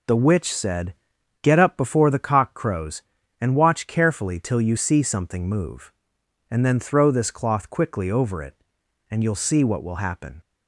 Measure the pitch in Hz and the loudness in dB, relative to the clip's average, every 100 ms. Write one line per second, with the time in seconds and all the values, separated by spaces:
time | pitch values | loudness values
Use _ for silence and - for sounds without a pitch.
0 | - 117 135 175 - - 104 87 90 - | 2 2 4 2 0 -6 -4 -4 -6 -10
1 | _ _ _ _ 147 156 180 - 135 156 | _ _ _ _ 4 6 4 2 -2 4
2 | 151 135 - 143 127 - 113 87 78 - | 4 2 2 2 2 -4 -4 -4 -6 -12
3 | _ _ _ _ 123 135 160 160 - 170 | _ _ _ _ -2 4 4 2 -4 0
4 | 165 - 98 90 - 123 113 113 - 151 | 0 0 -6 -6 -2 0 0 0 0 0
5 | 135 101 87 90 87 104 76 62 - _ | 0 -4 -4 -6 -4 -4 -6 -12 -20 _
6 | _ _ _ _ _ 117 127 127 - 143 | _ _ _ _ _ -2 0 0 0 2
7 | 147 127 110 - 117 107 - - 165 - | 4 2 -4 -4 -2 -2 -4 -4 -4 -2
8 | 92 113 120 90 69 _ _ _ _ _ | -2 -2 -2 -6 -10 _ _ _ _ _
9 | _ 110 110 104 - 156 127 90 87 90 | _ -4 -2 -2 0 0 2 -2 -6 -6
10 | 98 90 71 71 _ _ | -6 -6 -12 -16 _ _